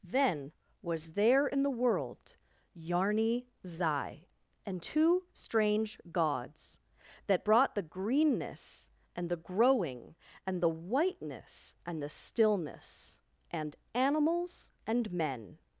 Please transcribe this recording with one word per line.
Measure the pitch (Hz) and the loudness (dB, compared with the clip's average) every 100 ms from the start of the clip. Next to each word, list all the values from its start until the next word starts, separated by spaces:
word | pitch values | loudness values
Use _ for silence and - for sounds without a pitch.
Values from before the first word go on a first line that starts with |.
Then | 170 247 262 156 139 _ _ _ | -2 2 2 0 -8 _ _ _
was | 170 165 165 | -4 -2 -2
there | 165 214 269 285 | 2 4 4 2
in | 277 | 0
the | 277 240 | 0 2
world | 247 185 123 - - - _ _ _ | 2 2 -2 -8 -18 -20 _ _ _
Yarni | 170 160 175 196 214 220 240 247 _ 185 | -14 -2 0 2 2 2 0 -4 _ -6
Zai, | 165 165 143 92 131 _ _ _ _ | 0 0 0 -4 -10 _ _ _ _
and | - 185 | -8 -6
two | - 311 320 359 - | -2 2 4 2 0
strange | - - 220 214 214 214 - 170 | -6 0 2 2 2 -2 -6 -4
gods | 175 160 135 131 - - - _ _ - - - | 0 0 0 -6 -10 -12 -12 _ _ -20 -14 0
that | 185 | 0
brought | - 220 269 | 4 4 4
the | - | 0
greenness | 160 180 202 269 311 208 117 156 - - - _ _ | -6 -6 0 4 4 2 -2 -4 -4 -4 -8 _ _
and | - 175 | -6 -4
the | 170 | -4
growing | 170 185 247 269 156 123 - 165 - - - | -4 2 4 4 0 -6 -12 -20 -20 -10 -6
and | 185 | 0
the | 165 | 0
whiteness | 160 170 254 359 - 156 123 - - - - | 0 -2 0 0 -2 -8 -8 -8 -4 -4 -6
and | - 165 | -6 -4
the | 147 | -2
stillness, | - - - 220 202 151 - - - - - _ _ _ | -2 -2 2 4 4 -2 -8 -6 -6 -6 -12 _ _ _
and | 160 156 - _ | -6 -6 -8 _
animals | 254 269 302 302 349 359 - - _ - | 0 2 2 2 0 -2 -8 -10 _ -2
and | 240 208 | -2 0
men. | 175 156 127 98 151 _ _ | -2 -2 -4 -10 -18 _ _